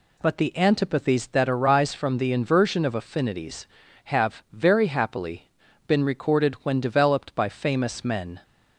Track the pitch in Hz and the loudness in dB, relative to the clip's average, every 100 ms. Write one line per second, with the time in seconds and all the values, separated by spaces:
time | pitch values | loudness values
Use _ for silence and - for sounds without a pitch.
0 | _ _ 165 - 151 170 190 208 190 151 | _ _ -4 -2 -4 2 2 2 0 -2
1 | - 127 - 135 131 123 131 139 143 - | 0 0 0 -2 0 0 2 2 2 -4
2 | 139 127 127 127 110 170 208 180 147 113 | -4 -2 0 -2 2 2 2 0 -2 -4
3 | - 160 123 90 80 - - _ _ - | -6 -4 -4 -4 -10 -14 -18 _ _ -20
4 | - 135 110 - _ 110 170 214 208 139 | -4 0 0 -4 _ 0 2 4 2 0
5 | 113 113 85 85 _ _ _ _ - 147 | -2 -4 -8 -10 _ _ _ _ 0 0
6 | 139 127 - 151 147 135 143 135 123 143 | 2 -2 0 2 2 -2 -4 -2 0 2
7 | 143 139 - - 104 - 151 135 123 - | 2 2 -2 -4 -4 -2 -4 -2 -4 -4
8 | 123 107 87 87 _ _ _ | -6 -4 -6 -14 _ _ _